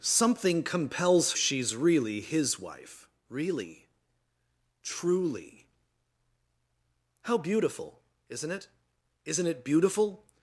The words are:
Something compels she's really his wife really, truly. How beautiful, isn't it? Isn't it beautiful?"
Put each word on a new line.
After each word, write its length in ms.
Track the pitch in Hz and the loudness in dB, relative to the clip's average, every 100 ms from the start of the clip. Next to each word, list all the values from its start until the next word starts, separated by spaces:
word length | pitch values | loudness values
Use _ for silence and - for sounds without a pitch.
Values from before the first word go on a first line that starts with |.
Something 600 | - - 233 233 190 170 | 2 4 4 4 2 0
compels 680 | - 180 147 - 180 180 - - | 0 -2 -2 0 6 6 4 0
she's 380 | - 135 117 | 0 0 -2
really 460 | 110 170 160 110 104 | 2 4 4 2 -4
his 360 | - 160 135 - | -2 0 0 -2
wife 520 | 90 67 67 - - _ _ | -8 -14 -18 -20 -20 _ _
really, 600 | 123 170 156 87 78 _ _ _ _ _ _ _ _ _ _ | -6 -4 -4 -6 -12 _ _ _ _ _ _ _ _ _ _
truly. 840 | - - 170 180 175 107 76 - _ _ _ _ _ _ _ _ _ _ _ _ _ _ _ _ | -12 -6 -2 0 -2 -6 -12 -20 _ _ _ _ _ _ _ _ _ _ _ _ _ _ _ _
How 140 | - 233 | -2 -2
beautiful, 640 | 156 220 - - - - _ _ _ | 0 0 0 -2 -14 -16 _ _ _
isn't 220 | 120 151 | -10 -8
it? 180 | 190 - _ _ _ _ _ | -8 -12 _ _ _ _ _
Isn't 200 | - 160 | -6 -2
it 180 | 175 147 | -2 -2
beautiful?" 600 | 135 156 190 202 214 190 _ _ | 0 2 4 2 -2 -2 _ _